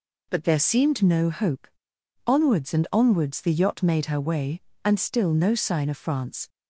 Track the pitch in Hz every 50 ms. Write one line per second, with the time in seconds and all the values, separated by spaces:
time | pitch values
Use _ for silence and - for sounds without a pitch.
0 | _ _ _ _ _ _ - 165 - 175 160 147 - - - 240 277 302 294 -
1 | 202 180 170 165 165 165 160 - 220 175 135 - - _ _ _ _ _ _ _
2 | _ _ _ _ _ - 262 294 320 294 226 165 135 - - 156 165 - - 214
3 | 247 247 208 170 151 139 - - - 175 160 151 180 202 - - 185 175 165 156
4 | 151 - 147 147 139 156 165 151 135 135 156 - - - - _ _ 208 208 202
5 | - - - 247 202 170 156 156 170 202 233 220 - - 180 151 143 147 147 -
6 | - 165 147 131 127 123 - - - _ _ _ _